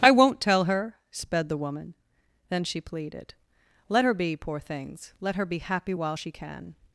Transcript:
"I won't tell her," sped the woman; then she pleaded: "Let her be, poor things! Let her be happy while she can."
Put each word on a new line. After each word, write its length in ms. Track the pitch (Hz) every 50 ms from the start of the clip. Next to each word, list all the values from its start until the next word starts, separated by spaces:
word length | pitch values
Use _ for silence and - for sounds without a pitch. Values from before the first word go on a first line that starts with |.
| -
"I 80 | 262
won't 300 | 269 240 262 269 - -
tell 240 | - 208 190 190 180
her," 300 | 175 190 190 208 226 - _ _ _
sped 360 | - - - - - 165 160
the 100 | 151 160
woman; 360 | 147 147 143 143 151 160 170 170 _ _ _ _ _ _ _ _ _ _ _
then 140 | 180 175 175
she 180 | - - 165
pleaded: 520 | - - - 160 151 151 - - - - - _ _ _ _ _ _ _ _ _ _
"Let 180 | _ 202 240 262
her 100 | 254 220
be, 220 | 180 180 170 156
poor 240 | 151 - 165 151 147
things! 540 | 143 - 156 139 135 143 151 - - - _ _
Let 160 | - 196 185
her 100 | 190 196
be 140 | 170 175 165
happy 340 | - - 190 180 _ 196
while 240 | 185 165 160 156 156
she 180 | 156 - 165
can." 440 | - - 156 147 147 - 170 175 156 _ _ _